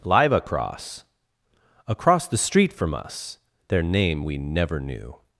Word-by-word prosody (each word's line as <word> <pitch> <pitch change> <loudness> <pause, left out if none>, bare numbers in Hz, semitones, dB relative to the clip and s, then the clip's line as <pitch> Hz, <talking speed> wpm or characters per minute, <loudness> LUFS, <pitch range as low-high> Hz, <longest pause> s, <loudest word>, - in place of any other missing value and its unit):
LIVE - - +5
ACROSS - - -3 0.8
ACROSS 170 +10 +3
the - - -1
street 195 -1 +4
from 80 -5 -3
us; 65 - -9 0.3
their 95 - +1
name 85 -4 0
we 75 -1 -5
never 80 +3 -2
knew. 70 -2 -11
85 Hz, 135 wpm, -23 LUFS, 75-110 Hz, 0.8 s, LIVE